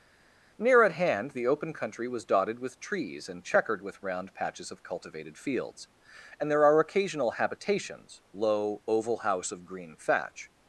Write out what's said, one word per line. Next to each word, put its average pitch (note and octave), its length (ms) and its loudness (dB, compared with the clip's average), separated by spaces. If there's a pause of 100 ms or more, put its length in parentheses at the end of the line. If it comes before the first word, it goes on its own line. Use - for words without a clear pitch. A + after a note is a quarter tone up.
(560)
Near A#3 280 8
at F3+ 80 4
hand D3 400 0
the A#2+ 160 0
open D3+ 240 0
country A#2 340 -8
was A#2+ 180 -6
dotted G#2+ 360 2
with B2+ 180 -8
trees F#2 500 -8
and F#2 160 -12
checkered G#2+ 380 0
with G2 180 -12
round F#2+ 340 -6
patches F2 360 -8
of - 140 -18
cultivated D#2+ 520 -12
fields. F2 520 -6 (500)
And D3 100 -4
there D3+ 140 4
are D3+ 160 8
occasional D#3 540 0
habitations, - 880 -4 (100)
low, G#2 540 0
oval A2 320 0
house F#2+ 320 -2
of F2+ 140 -12
green F2 340 -14
thatch. - 520 -4 (180)